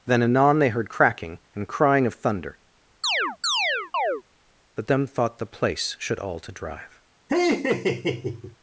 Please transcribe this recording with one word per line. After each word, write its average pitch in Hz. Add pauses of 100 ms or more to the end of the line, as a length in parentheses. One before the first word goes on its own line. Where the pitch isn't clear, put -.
Then 120
anon 135
they 143
heard 110
cracking 87 (160)
and 104
crying 139
of 110
thunder, 90 (2250)
but 110
them 139
thought 120
the 113
place -
should -
all 90
to -
drive. - (1600)